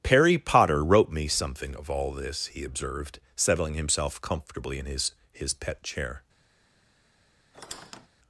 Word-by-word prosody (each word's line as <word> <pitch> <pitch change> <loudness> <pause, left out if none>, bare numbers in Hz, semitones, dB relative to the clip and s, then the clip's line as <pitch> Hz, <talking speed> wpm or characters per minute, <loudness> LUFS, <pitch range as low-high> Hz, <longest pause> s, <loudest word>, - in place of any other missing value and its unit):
"Perry 170 +7 +7
Potter 75 - +5
wrote 95 +2 +6
me 75 -1 -4
something 70 -3 -2
of - - -15
all 70 -1 -3
this," - - -5
he - - -12
observed, 70 +2 -7 0.2
settling 75 -1 +2
himself 75 -1 0
comfortably 70 0 -7
in 65 - -10
his 65 -2 -1 0.2
his 70 +1 -3
pet 70 - -9
chair. - - -7
75 Hz, 130 wpm, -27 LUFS, 70-80 Hz, 0.2 s, Perry